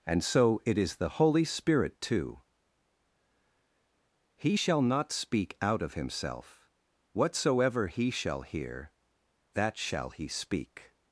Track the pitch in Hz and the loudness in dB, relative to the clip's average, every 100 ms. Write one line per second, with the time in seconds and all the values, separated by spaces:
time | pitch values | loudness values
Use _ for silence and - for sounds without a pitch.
0 | - 87 - 139 117 110 - 104 92 - | 2 0 2 4 4 4 0 0 0 -2
1 | 87 - 160 156 160 - - 151 76 _ | -6 2 4 4 0 -2 2 2 2 _
2 | - 110 64 60 _ _ _ _ _ _ | -2 -2 -2 -10 _ _ _ _ _ _
3 | _ _ _ _ _ _ _ _ _ _ | _ _ _ _ _ _ _ _ _ _
4 | _ _ _ _ 143 208 - 156 123 135 | _ _ _ _ 0 2 2 2 2 2
5 | - - - 110 90 - 101 110 80 82 | -2 -6 0 0 0 -2 0 0 -2 -4
6 | 65 - 73 60 - - _ _ _ _ | -6 -6 -6 -8 -14 -20 _ _ _ _
7 | _ 98 160 - 156 127 127 120 92 - | _ -2 -2 0 2 2 2 0 -2 -2
8 | 123 - 90 67 67 82 62 64 73 _ | -2 -2 -4 -4 -6 -8 -6 -10 -14 _
9 | _ _ _ _ _ - 107 - - 80 | _ _ _ _ _ -4 -4 -4 -6 -4
10 | 65 - 76 - - 90 60 - - _ | -6 -8 -8 -8 -4 -4 -4 -16 -20 _
11 | _ | _